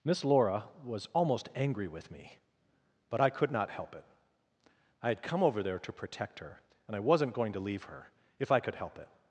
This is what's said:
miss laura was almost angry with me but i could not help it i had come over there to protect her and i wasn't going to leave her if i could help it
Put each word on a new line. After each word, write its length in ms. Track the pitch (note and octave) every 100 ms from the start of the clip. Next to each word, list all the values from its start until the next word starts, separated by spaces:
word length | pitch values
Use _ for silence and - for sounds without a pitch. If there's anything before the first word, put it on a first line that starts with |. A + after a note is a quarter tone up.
miss 220 | D3+ F3
laura 400 | C#3 C#3 G#2+ G2+ - -
was 240 | C3 G#2+ -
almost 360 | E3 E3+ B2 -
angry 340 | - C#3 G#2 F#2+
with 220 | D#2+ -
me 280 | D2 C#2+ - _ _ _ _ _ _ _
but 100 | A2+
i 80 | C3+
could 220 | - C#3+
not 180 | A#2 G2
help 240 | - E2
it 100 | - - _ _ _ _ _ _ _ _ _
i 80 | A#2+
had 120 | A2
come 220 | - E3+
over 180 | E3+ G#2+
there 160 | G2 F#2
to 140 | -
protect 480 | - G#2 - G2+ -
her 200 | D#2+ - _ _ -
and 80 |
i 40 | G#2
wasn't 340 | A2 E3 C#3
going 200 | A#2 A2
to 60 | G2
leave 240 | G2 G2+
her 260 | - C#3 - _ _ _
if 120 | C#3
i 80 | B2+
could 160 | -
help 220 | - E2+ -
it 100 | - _ _